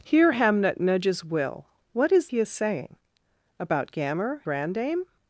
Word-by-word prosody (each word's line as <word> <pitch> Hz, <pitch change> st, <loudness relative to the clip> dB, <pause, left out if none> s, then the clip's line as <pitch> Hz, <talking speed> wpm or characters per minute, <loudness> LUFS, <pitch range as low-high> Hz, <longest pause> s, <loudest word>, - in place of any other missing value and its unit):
Here 325 Hz, +1 st, +6 dB
Hamnet 210 Hz, -6 st, +3 dB
nudges 185 Hz, 0 st, +1 dB
Will. 160 Hz, -4 st, -4 dB, 0.3 s
What 275 Hz, +8 st, +2 dB
is 360 Hz, -4 st, +5 dB
he 240 Hz, -6 st, -2 dB
is 215 Hz, -2 st, 0 dB
saying? 215 Hz, -1 st, -4 dB, 0.6 s
About 165 Hz, -6 st, -2 dB
Gammer, 185 Hz, -, -3 dB
grandame? 225 Hz, -, -3 dB
205 Hz, 135 wpm, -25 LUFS, 170-265 Hz, 0.6 s, Here